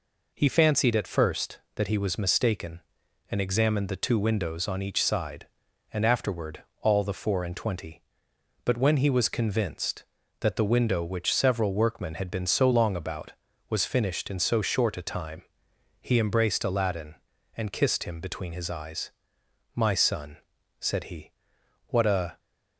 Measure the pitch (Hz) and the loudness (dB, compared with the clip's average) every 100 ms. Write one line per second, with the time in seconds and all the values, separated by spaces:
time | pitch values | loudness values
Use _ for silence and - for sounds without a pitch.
0 | _ _ _ - 147 - 156 139 127 107 | _ _ _ 0 4 6 4 4 2 2
1 | - - 104 82 - - _ - 98 104 | 0 2 2 2 -6 -10 _ -4 0 0
2 | 98 - 98 - 120 107 85 85 _ _ | 0 0 0 2 2 0 -6 -12 _ _
3 | _ _ _ 101 95 98 110 107 98 98 | _ _ _ -2 0 2 2 2 -2 -4
4 | - 113 107 110 85 82 - 95 98 - | 0 2 2 0 -2 -4 -4 -2 -2 -2
5 | - 101 76 73 - _ _ _ _ 110 | -2 -2 -4 -10 -16 _ _ _ _ 0
6 | 110 123 - 85 78 78 - _ 110 104 | 2 2 -2 -4 -8 -10 -18 _ 2 4
7 | 98 98 - 95 87 87 110 92 85 - | 2 -2 -2 0 -2 -4 -4 -4 -8 -16
8 | _ _ _ _ _ _ - 117 135 151 | _ _ _ _ _ _ -2 2 2 4
9 | 143 127 - - 113 101 92 - - - | 4 2 0 0 0 2 -2 -4 -8 -8
10 | _ _ _ _ 110 - 104 120 117 90 | _ _ _ _ -2 0 2 2 2 0
11 | 85 92 - - 135 117 104 98 113 - | -2 -4 -2 2 2 2 0 2 0 0
12 | 85 80 92 92 90 - 131 117 110 92 | -8 -4 -4 -2 -2 2 4 4 2 0
13 | 80 78 - - _ _ _ 107 - 131 | -4 -8 -10 -18 _ _ _ -4 0 0
14 | 104 - - 95 - 113 101 - 117 92 | 0 -4 -6 -4 0 0 2 2 0 0
15 | - 92 80 82 - _ _ _ _ _ | -6 -6 -6 -10 -16 _ _ _ _ _
16 | - 120 107 113 113 - 101 98 92 85 | 0 2 2 2 2 0 -2 0 -2 -2
17 | 78 78 _ _ _ - 107 - 139 - | -10 -16 _ _ _ -6 -6 0 0 0
18 | - 82 87 - 90 85 85 82 78 82 | -6 -6 -8 -6 -6 -6 -6 -6 -8 -10
19 | - _ _ _ _ _ _ - 110 95 | -10 _ _ _ _ _ _ 0 0 2
20 | - 85 73 76 _ _ _ _ - 95 | 0 -2 -6 -16 _ _ _ _ -4 -4
21 | - 82 - _ _ _ _ _ _ 120 | -4 -12 -12 _ _ _ _ _ _ 2
22 | 107 98 87 - _ _ _ | 4 2 0 -8 _ _ _